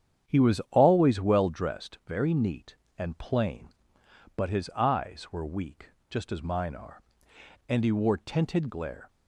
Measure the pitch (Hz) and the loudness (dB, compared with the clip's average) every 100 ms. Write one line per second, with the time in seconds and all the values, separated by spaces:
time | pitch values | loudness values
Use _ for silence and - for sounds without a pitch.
0 | _ _ _ 143 123 101 - - 147 185 | _ _ _ 4 4 2 0 6 6 6
1 | 156 101 95 104 95 78 85 50 - - | 4 4 2 4 2 -2 -6 -6 -14 -20
2 | - 82 147 160 107 67 - _ _ - | -8 -4 0 0 0 -4 -14 _ _ -8
3 | 87 80 - 123 104 64 - _ _ _ | -8 -8 -4 -2 -2 -6 -18 _ _ _
4 | _ - - - 92 98 90 - 127 117 | _ -20 -14 -6 -2 -4 -4 -2 0 0
5 | - - - 87 78 95 80 _ - _ | -6 -16 -12 -8 -6 -6 -8 _ -20 _
6 | _ 120 - 90 78 87 87 65 - - | _ -10 -6 -8 -4 -4 -4 -8 -16 -20
7 | _ _ _ - - - - 123 113 104 | _ _ _ -20 -20 -20 -4 0 2 2
8 | 107 101 - 160 160 180 143 85 78 60 | 2 0 -2 -2 0 -2 -4 -6 -8 -10
9 | - _ | -18 _